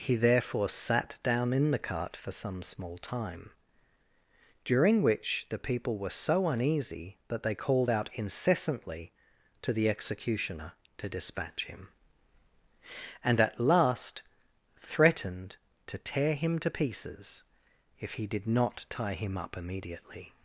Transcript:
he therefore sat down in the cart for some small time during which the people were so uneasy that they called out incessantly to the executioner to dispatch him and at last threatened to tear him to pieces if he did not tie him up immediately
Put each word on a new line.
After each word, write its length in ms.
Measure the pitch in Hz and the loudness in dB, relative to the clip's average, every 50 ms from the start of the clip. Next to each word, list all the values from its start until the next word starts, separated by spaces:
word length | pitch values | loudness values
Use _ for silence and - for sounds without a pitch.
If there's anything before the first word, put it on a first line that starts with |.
| - | 2
he 120 | - 123 | 0 2
therefore 520 | 110 113 117 123 123 - - - 117 104 | 4 6 6 6 6 4 0 0 0 0
sat 500 | 95 - - - - 117 120 - - - - | 0 0 -2 0 2 2 2 2 -2 -12 -4
down 320 | - 131 120 120 123 120 127 | 0 0 2 2 2 2 2
in 160 | 135 143 151 | 2 2 2
the 80 | 143 | 2
cart 380 | - - - 90 82 87 - - | 0 -2 -4 -4 -4 -4 -6 -8
for 160 | - - 98 | -10 -10 -8
some 320 | - - - 104 92 90 87 | -6 -6 -6 -6 -6 -6 -6
small 340 | - - - 95 85 87 | -8 -8 -8 -8 -10 -10
time 540 | 87 - - 123 120 113 92 85 87 90 - - _ _ _ _ _ _ _ _ _ _ _ _ _ _ _ _ _ _ _ _ _ _ | -12 -10 -8 -6 -6 -6 -6 -8 -10 -14 -18 -20 _ _ _ _ _ _ _ _ _ _ _ _ _ _ _ _ _ _ _ _ _ _
during 380 | - 123 123 151 202 226 220 165 | 2 4 4 6 6 4 6 4
which 420 | 117 107 - - - - - - _ | 4 4 2 0 -4 -4 -4 -4 _
the 100 | 110 104 | -8 -8
people 400 | - - 123 120 - 127 113 98 | -4 -4 -4 -2 0 -2 -2 -2
were 100 | 98 95 | -4 -4
so 380 | - - - - 160 190 190 | -4 -4 0 2 2 2 2
uneasy 720 | 170 135 113 123 143 160 151 131 - 82 82 82 95 - _ _ | 0 0 2 2 2 0 0 -2 -6 -8 -10 -12 -14 -16 _ _
that 160 | _ 117 113 - | _ -8 -4 -4
they 100 | 110 104 | -4 -4
called 380 | - - - 135 127 127 120 | -2 0 2 4 4 4 4
out 200 | 117 107 104 - - | 2 0 0 -4 -6
incessantly 1000 | - 107 98 - - - 185 175 - - - 139 110 - 87 82 82 85 - _ _ _ _ _ _ _ _ _ _ | -6 -4 -2 -2 2 4 4 2 4 2 -2 -4 -4 -6 -10 -10 -10 -10 -14 _ _ _ _ _ _ _ _ _ _
to 120 | - - 113 | -4 -2 0
the 160 | 110 110 110 | 2 2 2
executioner 840 | 104 - - - 107 - - 123 110 101 - - 87 78 78 82 - _ _ _ _ - | 2 0 -2 -4 -4 -4 -2 -2 -2 -2 -2 -6 -6 -8 -8 -10 -12 _ _ _ _ -10
to 100 | - 98 | -8 -6
dispatch 560 | 92 87 - - - - 82 80 - - - | -6 -6 -6 -6 -6 -6 -8 -6 -6 -8 -8
him 240 | - - - 90 - _ _ _ _ _ _ _ _ _ _ _ _ _ _ _ _ _ _ _ - - - - - - - - | -8 -10 -16 -18 -20 _ _ _ _ _ _ _ _ _ _ _ _ _ _ _ _ _ _ _ -18 -14 -14 -14 -14 -16 -2 2
and 160 | 131 120 110 | 4 6 6
at 180 | 110 - - - | 6 4 4 2
last 640 | 120 135 170 180 156 127 120 - - - - - - _ _ _ _ _ _ _ _ _ _ _ | 4 6 8 8 6 6 4 0 -4 -6 -6 -10 -18 _ _ _ _ _ _ _ _ _ _ _
threatened 800 | - - - - 151 165 160 - - 95 90 92 92 98 - _ _ _ _ _ _ | -16 -8 4 6 6 6 6 4 -6 -6 -8 -8 -10 -12 -16 _ _ _ _ _ _
to 100 | - - | -10 -10
tear 380 | 127 _ - - 139 143 156 156 | -6 _ -4 -2 0 0 0 0
him 240 | 135 160 165 170 160 | 0 0 0 0 0
to 120 | - 170 | -2 -2
pieces 760 | - - 156 127 101 - - - - 92 101 - - - _ _ _ _ _ _ _ _ _ _ _ _ | 0 0 0 0 0 -6 -10 -10 -12 -12 -12 -14 -14 -14 _ _ _ _ _ _ _ _ _ _ _ _
if 180 | - - - | -10 -8 -6
he 100 | - 110 | -6 -4
did 200 | 101 110 104 98 | -4 -4 -4 0
not 380 | 113 113 123 123 107 - - - _ | 2 4 4 4 2 0 -8 -14 _
tie 240 | - - 113 101 95 | -6 -4 -4 -4 -2
him 240 | 82 107 98 95 92 | -2 -4 -4 -2 -4
up 180 | 85 - - | -4 -6 -8
immediately 760 | 92 87 87 95 95 92 90 85 - - - - 90 - - _ _ | -8 -6 -6 -6 -6 -6 -8 -12 -12 -12 -16 -16 -16 -16 -16 _ _